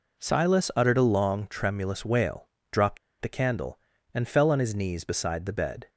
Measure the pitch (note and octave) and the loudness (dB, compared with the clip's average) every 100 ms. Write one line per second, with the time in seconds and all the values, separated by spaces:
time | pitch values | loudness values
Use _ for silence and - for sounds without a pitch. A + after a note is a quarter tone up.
0 | _ _ - C3+ F3 F#3+ - - B2 B2 | _ _ -2 0 2 2 0 2 4 4
1 | B2 G2+ G2 G2+ G#2 - G2+ G2+ F#2+ F#2+ | 4 4 2 0 -4 -4 -4 -2 -6 -6
2 | G#2+ A#2+ F#2+ - _ _ _ - G2+ - | -2 0 0 -4 _ _ _ 2 2 0
3 | _ _ C3+ - B2+ A2+ B1+ - _ _ | _ _ -10 -2 -2 -2 -6 -10 _ _
4 | _ B2 B2 D3 D3+ C#3+ A#2+ G#2 F#2+ E2+ | _ -6 0 4 4 2 0 -2 -4 -4
5 | - F2 F2 E2 F#2+ F#2+ D2+ - - | -6 -4 -2 -4 -4 -4 -4 -6 -16